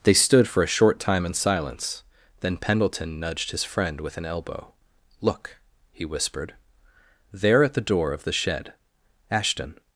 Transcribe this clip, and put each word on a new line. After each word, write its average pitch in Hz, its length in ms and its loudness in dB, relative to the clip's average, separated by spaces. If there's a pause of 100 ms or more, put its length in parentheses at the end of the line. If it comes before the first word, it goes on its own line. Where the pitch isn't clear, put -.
They 101 100 6
stood 123 340 6
for - 160 2
a - 140 -2
short 107 220 6
time 92 280 0
in 87 80 -6
silence; 82 640 -2 (380)
then 92 180 -4
Pendleton 95 640 -2
nudged 82 320 -6
his - 120 -6
friend 82 380 -4
with - 160 -8
an 82 80 -8
elbow. - 480 -8 (480)
"Look," - 380 -4 (320)
he - 140 -10
whispered. 76 500 -6 (760)
"There 104 320 4
at 143 120 0
the 113 100 -2
door 85 260 0
of 73 120 -6
the - 80 -4
shed." - 420 -4 (560)
Ashton 104 500 -4 (160)